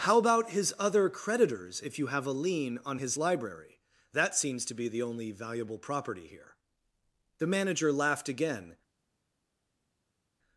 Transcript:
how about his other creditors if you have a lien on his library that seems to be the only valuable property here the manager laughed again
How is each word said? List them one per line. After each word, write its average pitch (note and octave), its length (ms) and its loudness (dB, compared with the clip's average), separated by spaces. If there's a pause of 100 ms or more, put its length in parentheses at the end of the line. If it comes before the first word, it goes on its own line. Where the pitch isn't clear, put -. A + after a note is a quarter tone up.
how G#3 120 8
about A3+ 320 4
his F#3 300 0
other G3+ 320 4
creditors B2+ 680 0
if - 180 -8
you C#3 80 0
have C3+ 180 -2
a C#3 60 -2
lien C3+ 520 -2
on C#3 140 -4
his C3 240 -2
library B2+ 640 -2 (320)
that D#3+ 220 2
seems B2+ 320 -2
to A#2+ 80 -6
be A#2 140 -2
the A2 120 -2
only A#2 300 -4
valuable A2+ 480 -8
property A2+ 480 -6
here - 300 -20 (840)
the D#3+ 80 0
manager F#3 440 2
laughed C#3+ 380 2
again A#2+ 480 -4 (1800)